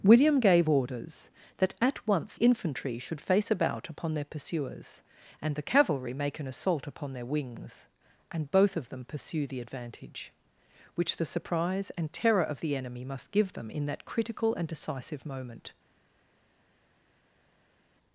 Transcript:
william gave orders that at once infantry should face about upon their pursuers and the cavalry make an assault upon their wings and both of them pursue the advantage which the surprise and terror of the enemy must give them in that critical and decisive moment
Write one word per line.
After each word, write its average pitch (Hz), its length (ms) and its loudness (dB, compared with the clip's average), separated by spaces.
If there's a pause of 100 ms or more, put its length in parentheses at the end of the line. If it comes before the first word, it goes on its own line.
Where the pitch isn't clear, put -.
william 262 360 8
gave 180 280 6
orders 131 600 -2 (280)
that - 220 0
at - 280 0
once 190 280 0
infantry 147 640 2
should 151 220 -6
face 196 280 2
about 147 400 0
upon 156 260 -4
their 147 100 -2
pursuers - 760 -6 (400)
and 147 140 -2
the 147 80 -4
cavalry 135 500 2
make 143 280 -4
an 139 60 -4
assault 143 400 -2
upon 139 260 -8
their 123 120 -6
wings 123 640 -6 (420)
and 156 220 -4
both 196 240 6
of 143 140 -4
them 127 160 -10
pursue 147 420 -4
the 127 140 -6
advantage 120 720 -12 (640)
which - 200 0
the 165 100 0
surprise 180 680 -2
and 160 200 -2
terror 214 320 4
of 139 160 -2
the 147 160 -2
enemy 127 300 -6
must 135 260 -8
give 196 220 2
them 110 180 -8
in 147 140 -2
that 143 200 -6
critical 226 500 -2
and 170 120 -2
decisive 143 580 -6
moment 131 480 -10 (2500)